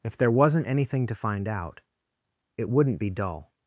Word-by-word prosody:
If 115 -1 -8
there 120 -2 +4
wasn't 150 +6 +4
anything 135 -1 0
to 115 - -5
find 105 -1 -4
out, 95 -7 -7 0.8
it - - -5
wouldn't 135 -1 +3
be 105 -2 -2
dull. 95 -4 -7
115 Hz, 180 wpm, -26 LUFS, 100-135 Hz, 0.8 s, there